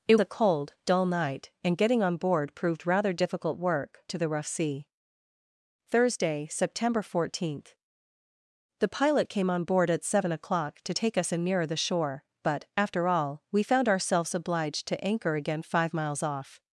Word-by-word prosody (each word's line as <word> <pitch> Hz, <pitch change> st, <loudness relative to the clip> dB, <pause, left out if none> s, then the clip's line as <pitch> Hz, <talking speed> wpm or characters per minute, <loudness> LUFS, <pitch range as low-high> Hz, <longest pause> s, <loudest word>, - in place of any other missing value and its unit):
It 225 Hz, -, +10 dB
a 205 Hz, -, +5 dB
cold, 175 Hz, -8 st, +1 dB
dull 185 Hz, 0 st, +4 dB
night, 165 Hz, -7 st, -2 dB
and 175 Hz, -1 st, +2 dB
getting 220 Hz, +1 st, +4 dB
on 175 Hz, -2 st, +2 dB
board 160 Hz, -4 st, 0 dB
proved 170 Hz, -2 st, -2 dB
rather 195 Hz, +2 st, +3 dB
difficult 175 Hz, -2 st, -2 dB
work, 170 Hz, -6 st, -2 dB
to 185 Hz, -, -4 dB
the 165 Hz, -2 st, 0 dB
rough 150 Hz, 0 st, -3 dB
sea. 150 Hz, -4 st, -3 dB, 1.0 s
Thursday, 180 Hz, -11 st, +2 dB
September 220 Hz, +7 st, 0 dB
fourteenth. 170 Hz, -, -4 dB, 1.0 s
The -, -, +2 dB
pilot 280 Hz, 0 st, +2 dB
came 190 Hz, -4 st, 0 dB
on 180 Hz, -1 st, 0 dB
board 180 Hz, -1 st, +3 dB
at 165 Hz, -3 st, +1 dB
seven 195 Hz, -1 st, +2 dB
o'clock 160 Hz, -1 st, -3 dB
to 180 Hz, -, -4 dB
take 225 Hz, +3 st, 0 dB
us 175 Hz, -2 st, +2 dB
in 170 Hz, 0 st, -1 dB
nearer 180 Hz, -3 st, +1 dB
the 165 Hz, -, -4 dB
shore, 150 Hz, -4 st, -1 dB, 0.2 s
but, 150 Hz, -3 st, -1 dB
after 200 Hz, -4 st, +1 dB
all, 150 Hz, -5 st, 0 dB
we 205 Hz, 0 st, +3 dB
found 255 Hz, +3 st, +3 dB
ourselves 185 Hz, -4 st, +2 dB
obliged 165 Hz, -4 st, -2 dB
to -, -, -4 dB
anchor 195 Hz, -6 st, 0 dB
again 155 Hz, +1 st, -2 dB
five 165 Hz, 0 st, 0 dB
miles 150 Hz, -3 st, -2 dB
off. 140 Hz, -3 st, -5 dB
175 Hz, 170 wpm, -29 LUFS, 155-190 Hz, 1.0 s, It